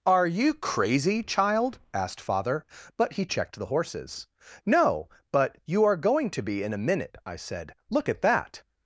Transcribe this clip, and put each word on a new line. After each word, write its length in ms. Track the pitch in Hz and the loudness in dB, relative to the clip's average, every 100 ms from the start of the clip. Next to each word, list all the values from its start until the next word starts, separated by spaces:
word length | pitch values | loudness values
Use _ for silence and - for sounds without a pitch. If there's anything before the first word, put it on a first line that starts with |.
"Are 220 | 190 185 | 4 4
you 300 | 175 175 294 | 4 2 0
crazy, 640 | 302 - - 101 135 147 220 | 0 -4 0 2 2 2 -2
child?" 560 | 220 - 202 214 254 - _ | -2 0 2 2 0 -4 _
asked 260 | 196 180 - | -4 -4 -6
father, 460 | - 98 101 151 _ - - - | -4 -2 -2 -4 _ -20 -18 -2
but 160 | 240 | -2
he 120 | - | -2
checked 340 | 190 - 87 - | -4 -2 -4 -6
the 80 | 101 | -4
horses. 580 | 139 170 80 65 - - _ - - | -2 -2 -8 -12 -16 -18 _ -20 -8
"No, 440 | - 320 180 80 - - _ | 2 4 4 0 -8 -20 _
but 280 | 139 131 - | 2 2 -2
you 180 | - 196 | -4 2
are 120 | 208 | 2
going 360 | 180 185 294 247 | 4 2 2 0
to 100 | - | -4
be 220 | 110 101 | -4 -4
in 100 | 104 | -4
a 40 | 104 | -2
minute," 380 | 107 185 - - | 0 -2 -4 -10
I 120 | - | -12
said. 400 | 87 - 87 80 - _ | -12 -10 -10 -10 -18 _
"Look 180 | 269 285 | -2 0
at 140 | - | 0
that!" 400 | 196 240 - - _ _ | 2 2 -2 -16 _ _